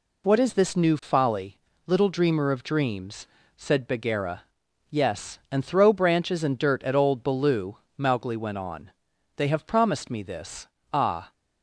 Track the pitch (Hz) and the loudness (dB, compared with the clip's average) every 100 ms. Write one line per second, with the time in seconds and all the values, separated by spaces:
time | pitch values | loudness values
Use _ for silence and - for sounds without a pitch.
0 | _ _ 190 214 262 - 185 185 165 151 | _ _ 2 4 4 2 2 2 2 2
1 | - 139 127 104 95 _ _ _ - 175 | 2 2 4 0 -6 _ _ _ -2 2
2 | 202 175 175 160 139 131 - 156 135 98 | 2 2 2 2 0 -2 -2 -2 0 -4
3 | 95 - - _ _ _ - 143 120 123 | -10 -16 -20 _ _ _ -2 0 0 -4
4 | 117 107 92 90 _ _ _ _ _ 147 | -2 -2 -4 -8 _ _ _ _ _ 0
5 | 131 101 - - _ 135 - 180 208 202 | 0 0 -10 -18 _ -4 0 4 4 4
6 | 185 170 170 175 151 131 147 131 131 139 | 2 2 0 -2 -2 0 0 0 0 2
7 | 143 131 139 131 147 117 92 - _ - | 2 0 -2 0 2 0 -2 -12 _ -4
8 | 139 127 127 113 110 101 92 80 95 _ | -2 0 -2 -6 -6 -6 -8 -10 -16 _
9 | _ _ _ - 143 156 - 226 226 147 | _ _ _ -4 -2 -2 0 0 2 0
10 | - 117 95 85 90 - - _ _ 147 | -4 -8 -8 -12 -12 -16 -18 _ _ 0
11 | 117 85 - _ _ _ | 0 -2 -10 _ _ _